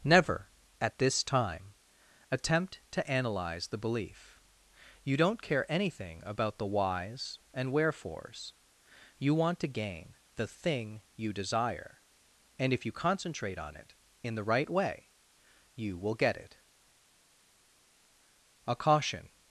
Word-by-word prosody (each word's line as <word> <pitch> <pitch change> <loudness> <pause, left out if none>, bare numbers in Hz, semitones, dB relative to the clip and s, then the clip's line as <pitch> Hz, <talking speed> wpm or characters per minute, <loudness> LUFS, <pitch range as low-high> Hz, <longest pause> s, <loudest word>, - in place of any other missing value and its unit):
Never, - - +7 0.3
at - - 0
this 130 +1 +5
time, 100 -6 0 0.6
attempt 165 +3 +1
to - - -1
analyze 100 -10 0
the 115 - -5
belief. 110 -3 -5 0.6
You 135 0 +1
don't 190 +9 +4
care 150 0 +1
anything 140 - -1
about 105 +1 -2
the 110 - -3
whys 100 +3 -1
and 130 0 -2
wherefores. 155 +1 -1 0.6
You 140 +2 +4
want 165 +2 +3
to 170 - 0
gain 105 - -6 0.2
the - - -2
thing 115 -10 -3
you 110 -2 -4
desire, 115 +2 -2 0.6
and 130 0 +3
if 125 - 0
you 115 - -2
concentrate 165 - -1
on 75 -1 -9
it - - -18 0.3
in 115 -2 -4
the 105 - -3
right 110 +2 +3
way - - 0 0.7
you 105 -5 -5
will 105 +5 -2
get - - +4
it. - - -16 2.1
A 120 - +2
Caution. 150 +2 +3
115 Hz, 130 wpm, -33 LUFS, 100-145 Hz, 2.1 s, Never